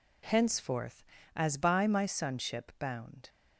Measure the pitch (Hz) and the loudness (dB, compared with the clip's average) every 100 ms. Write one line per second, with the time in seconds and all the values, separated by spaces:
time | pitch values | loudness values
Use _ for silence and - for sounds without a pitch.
0 | _ _ - 220 233 - - 123 120 - | _ _ 2 4 4 0 -2 -4 -4 -12
1 | - - - - 160 143 175 180 214 202 | -20 -20 -12 -2 -2 2 2 4 4 2
2 | 196 - 143 127 - 117 - - 139 117 | 0 -2 -4 -4 -4 -6 -10 -8 -6 -6
3 | 113 127 - _ _ | -10 -16 -20 _ _